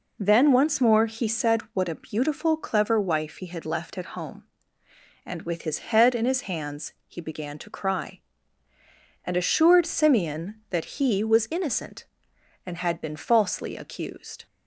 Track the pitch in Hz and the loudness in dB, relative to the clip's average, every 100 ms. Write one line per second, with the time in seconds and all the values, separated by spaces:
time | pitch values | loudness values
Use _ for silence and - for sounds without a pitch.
0 | _ _ 196 214 294 254 311 - 233 214 | _ _ 2 4 6 4 2 2 4 4
1 | 220 - 220 - 233 226 - - 180 160 | 2 -2 -4 0 0 0 0 -4 -2 -4
2 | - 214 269 285 330 311 - 214 214 226 | -6 -2 0 0 0 0 0 0 2 0
3 | 190 156 156 - 175 170 156 160 170 - | 2 -2 -2 -10 -8 -8 -4 -4 -4 -10
4 | 175 180 160 - _ _ _ _ _ _ | -8 -8 -10 -12 _ _ _ _ _ _
5 | _ _ - 185 170 165 160 - - 220 | _ _ -10 -8 -4 -4 -4 -6 0 4
6 | 240 247 233 262 - 170 147 147 - _ | 4 4 -2 -2 -4 -6 -6 -8 -12 _
7 | _ - 160 156 147 147 - - 190 185 | _ -10 -8 -8 -8 -10 -12 -4 -2 -2
8 | 143 - _ _ _ _ _ _ _ _ | -6 -14 _ _ _ _ _ _ _ _
9 | _ _ - 180 175 - 320 359 339 - | _ _ -2 -2 0 4 6 6 4 2
10 | 311 240 165 151 170 220 _ 170 - - | 4 4 2 -4 -8 -10 _ -4 -4 -2
11 | 269 196 220 226 - 339 339 - - - | 2 2 4 2 2 -4 -2 -4 -8 -14
12 | - _ _ _ _ _ - 170 175 165 | -20 _ _ _ _ _ -10 -4 -2 -2
13 | 156 151 - 233 190 - - - - - | -6 -8 2 2 4 -4 -8 -8 -12 -8
14 | 160 - - - - _ | -8 -8 -14 -16 -20 _